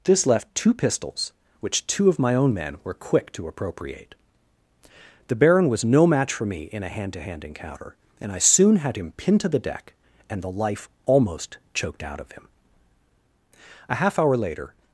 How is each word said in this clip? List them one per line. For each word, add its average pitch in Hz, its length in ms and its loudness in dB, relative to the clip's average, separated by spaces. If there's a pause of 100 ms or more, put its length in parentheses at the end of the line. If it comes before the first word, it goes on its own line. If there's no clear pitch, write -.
This 190 200 4
left 113 300 2
two - 180 2
pistols, - 580 -4 (280)
which - 260 -6
two 202 240 2
of 165 100 0
my 123 140 2
own 127 200 4
men 76 300 -6
were - 240 -12
quick - 260 0
to 82 140 -12
appropriate. - 680 -10 (1120)
The 127 80 -2
Baron 165 340 6
was 117 160 0
no 143 220 6
match 135 260 0
for - 120 -6
me 90 260 -6
in 104 100 -8
a 90 80 -8
hand 98 240 -8
to 85 80 -12
hand 78 220 -12
encounter, 76 520 -14 (240)
and 104 120 -10
I 90 80 -8
soon 202 380 6
had 139 200 -2
him 85 220 -8
pinned 208 240 2
to 185 80 -4
the 143 100 0
deck - 320 -10 (380)
and 98 120 -8
the 95 80 -8
life 104 380 -6 (160)
almost 120 540 0 (160)
choked - 280 -6
out 73 180 -10
of - 120 -16
him. - 160 -20 (1400)
A 123 80 -2
half 196 220 0
hour 147 180 2
later 78 380 -6 (200)